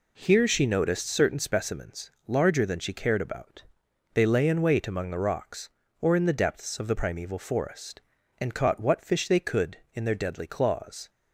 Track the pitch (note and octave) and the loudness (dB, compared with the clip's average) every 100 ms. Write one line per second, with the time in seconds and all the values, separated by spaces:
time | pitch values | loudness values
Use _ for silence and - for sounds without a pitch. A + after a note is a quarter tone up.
0 | _ - - G#3 A#3 - C3 G2 E2 F2+ | _ -8 4 4 4 2 2 2 2 -2
1 | - - D3+ C#3+ - G#2 - D2 A#1+ - | -4 2 2 2 -2 -2 -2 -10 -10 -16
2 | - _ - B2+ F3 D3+ G2 E2+ - F#2+ | -16 _ -4 2 2 2 0 -2 -6 -4
3 | A#2+ G#2+ E2+ - - - - _ _ _ | -2 0 -2 -8 -12 -20 -20 _ _ _
4 | _ - A2+ A#2+ D3+ E3 E3 C3+ - F#2 | _ 2 4 4 2 2 2 2 0 -6
5 | F2+ F2 G2+ E2 - - - _ _ _ | -4 -2 0 -2 -6 -18 -18 _ _ _
6 | D#3+ F3 F3 C3 F2+ - - - G#2+ A2 | 2 2 2 2 0 -2 -10 -8 -2 0
7 | F#2 E2+ F2 F#2+ - A#2+ - - - - | 0 -4 -6 -8 -2 -2 -2 -10 -16 -18
8 | _ _ _ _ B2+ - B2 - A2+ - | _ _ _ _ -6 0 0 2 0 0
9 | - F3+ - F3+ - A2 E2+ - _ - | 0 -2 2 0 2 0 0 -4 _ -4
10 | A2+ G#2 F#2+ E2 E2+ - B2 D2 - - | -2 -2 -4 -6 -12 0 0 0 -8 -16
11 | - _ _ | -18 _ _